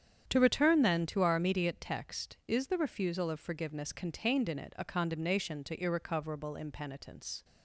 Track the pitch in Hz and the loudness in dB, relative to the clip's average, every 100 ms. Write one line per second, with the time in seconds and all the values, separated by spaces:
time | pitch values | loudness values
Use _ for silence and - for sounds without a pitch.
0 | _ _ - 262 247 - 302 330 220 170 | _ _ 0 6 6 6 6 8 6 4
1 | 165 196 175 165 180 185 175 - - - | 0 2 4 4 2 2 0 -2 -6 -6
2 | - - - - - 233 269 359 302 - | -4 -10 -10 -14 -2 -2 0 -2 -2 0
3 | 185 175 170 156 - 160 160 151 147 - | -2 0 -2 -4 -6 -6 -4 -4 -8 -6
4 | 175 - 226 269 202 143 - - - 180 | -6 -2 0 2 0 -4 -8 -10 -4 -2
5 | 170 160 165 190 - 147 139 165 175 170 | 0 0 0 0 -2 -8 -6 -4 -2 -2
6 | - 160 156 151 151 151 151 - 143 139 | -2 -4 -4 -6 -6 -6 -8 -8 -8 -10
7 | - - - - _ _ | -14 -14 -12 -12 _ _